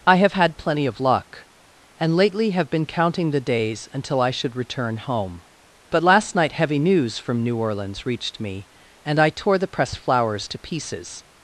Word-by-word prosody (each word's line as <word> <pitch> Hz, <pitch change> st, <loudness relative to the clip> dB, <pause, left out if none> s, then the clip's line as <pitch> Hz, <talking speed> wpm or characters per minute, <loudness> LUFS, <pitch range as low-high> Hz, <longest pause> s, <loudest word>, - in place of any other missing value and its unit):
I 185 Hz, -, +10 dB
have 200 Hz, +1 st, +5 dB
had 170 Hz, -4 st, +3 dB
plenty 150 Hz, -3 st, -1 dB
of 120 Hz, -1 st, -6 dB
luck, 130 Hz, -1 st, 0 dB, 0.5 s
and 165 Hz, 0 st, +1 dB
lately 210 Hz, +3 st, +3 dB
have 175 Hz, -6 st, -1 dB
been 160 Hz, -1 st, 0 dB
counting 170 Hz, -1 st, 0 dB
the 145 Hz, -2 st, 0 dB
days 110 Hz, -3 st, -2 dB
until 135 Hz, -1 st, -2 dB
I 125 Hz, -, +3 dB
should 125 Hz, -1 st, -4 dB
return 125 Hz, -2 st, -4 dB
home. 105 Hz, -8 st, -5 dB, 0.5 s
But 165 Hz, -1 st, +2 dB
last 210 Hz, +4 st, +6 dB
night 160 Hz, -7 st, +2 dB
heavy 150 Hz, -3 st, +1 dB
news 150 Hz, -, +2 dB
from 120 Hz, -3 st, -3 dB
New 120 Hz, -1 st, -1 dB
Orleans 100 Hz, -2 st, -5 dB
reached 120 Hz, -3 st, -4 dB
me, 100 Hz, -3 st, -9 dB, 0.4 s
and 150 Hz, +1 st, 0 dB
I 155 Hz, 0 st, +7 dB
tore 195 Hz, +4 st, +1 dB
the 190 Hz, 0 st, -2 dB
pressed 140 Hz, -5 st, -2 dB
flowers 110 Hz, -7 st, 0 dB
to -, -, -7 dB
pieces. -, -, -9 dB
140 Hz, 190 wpm, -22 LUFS, 115-170 Hz, 0.5 s, I